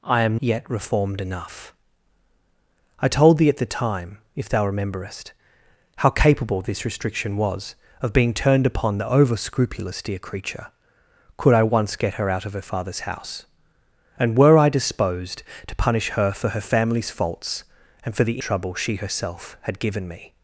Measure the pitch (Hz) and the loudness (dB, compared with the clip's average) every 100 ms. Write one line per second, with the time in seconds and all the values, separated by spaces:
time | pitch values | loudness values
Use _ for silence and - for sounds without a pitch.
0 | - 120 113 113 120 113 - 113 - 110 | 2 2 2 0 0 -2 -4 -8 -2 -2
1 | 98 98 92 92 - - - _ _ _ | -2 -4 -6 -8 -10 -16 -20 _ _ _
2 | _ _ _ _ _ _ _ _ _ _ | _ _ _ _ _ _ _ _ _ _
3 | 135 139 156 156 151 - 120 - 117 95 | -2 6 8 8 4 2 -4 -4 -4 -4
4 | 87 98 _ - - 113 101 101 101 95 | -8 -16 _ -10 -2 0 0 -2 -4 -6
5 | 92 - - _ _ _ _ _ _ - | -10 -14 -20 _ _ _ _ _ _ 0
6 | 139 - 151 143 113 98 95 101 120 - | 0 6 4 4 0 -2 -2 -4 -6 -6
7 | 110 - 107 101 104 92 - - _ _ | -6 -6 -4 -2 -2 -2 -10 -18 _ _
8 | 117 127 120 110 139 135 131 - 110 101 | 0 2 2 2 2 4 2 0 -2 -2
9 | 107 127 135 113 - - 123 - 92 - | 2 4 4 2 -4 -2 -2 -2 -10 -8
10 | - 95 - 98 - - - _ _ _ | -8 -8 -8 -8 -8 -12 -16 _ _ _
11 | _ _ _ - 139 113 110 113 107 - | _ _ _ 2 4 6 4 2 0 -2
12 | 104 - 98 92 104 98 - 92 92 - | -4 -2 -4 -4 -6 -10 -8 -8 -6 -8
13 | - 85 - - - _ _ _ _ _ | -8 -10 -12 -16 -18 _ _ _ _ _
14 | _ - 117 113 143 160 147 139 - - | _ -2 0 6 8 8 6 2 -4 -2
15 | 98 90 90 - - - - - - 113 | -2 -2 -8 -12 -16 -18 -12 -2 0 0
16 | - - 101 98 104 104 - 113 113 117 | -2 0 0 0 -4 -4 -2 0 2 -2
17 | - - 87 - - - - _ _ _ | -4 -4 -6 -4 -10 -10 -12 _ _ _
18 | - - 117 117 - 101 92 87 - 104 | -8 -2 0 -2 -4 -4 -4 -6 -6 -4
19 | 101 - 92 85 - - - 95 110 101 | -6 -6 -8 -10 -16 -10 -10 -4 -4 -4
20 | 90 85 - _ | -8 -14 -18 _